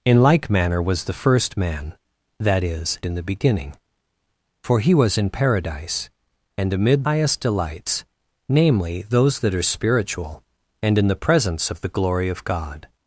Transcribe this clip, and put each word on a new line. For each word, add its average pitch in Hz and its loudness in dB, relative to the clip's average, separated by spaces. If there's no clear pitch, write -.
In 120 6
like 151 4
manner 87 2
was 90 -2
the 95 -6
first - 0
man, 80 -4
that 98 2
is, 82 -6
In 87 -4
the 87 -6
beginning. 95 -2
For 120 0
he 135 2
was 123 2
in 101 0
Paradise, 87 -4
and 98 -2
amid 123 2
highest 151 -2
delights, 85 -4
namely 101 2
those 123 2
that 101 0
are 90 -2
spiritual, 101 -4
and 107 2
in 101 4
the 98 0
presence 107 0
of - -8
the 92 -6
glory 92 0
of 90 -8
God. 78 -8